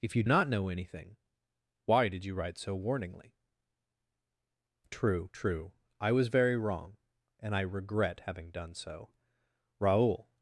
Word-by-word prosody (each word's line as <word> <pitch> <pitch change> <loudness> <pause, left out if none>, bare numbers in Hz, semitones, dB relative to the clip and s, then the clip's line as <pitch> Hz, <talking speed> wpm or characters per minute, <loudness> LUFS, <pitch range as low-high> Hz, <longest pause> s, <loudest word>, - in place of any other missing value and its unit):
If 115 - -5
you 115 - +4
not 140 +5 +6
know 100 -6 0
anything, 90 +3 -9 0.7
why 120 -5 +6
did 95 0 -8
you 95 -1 -6
write 85 -2 -5
so 100 - -5
warningly?" 100 -2 -5 1.6
"True, 90 0 0
true, 85 -6 -4 0.3
I 105 +2 +1
was 125 0 +5
very 125 0 +5
wrong, 105 -3 -4 0.4
and 105 -2 -4
I 95 - +2
regret 100 0 -2
having 85 +1 -10
done 85 -1 -10
so, 95 - -12 0.7
Raoul. 105 +3 +3
100 Hz, 140 wpm, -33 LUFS, 90-115 Hz, 1.6 s, not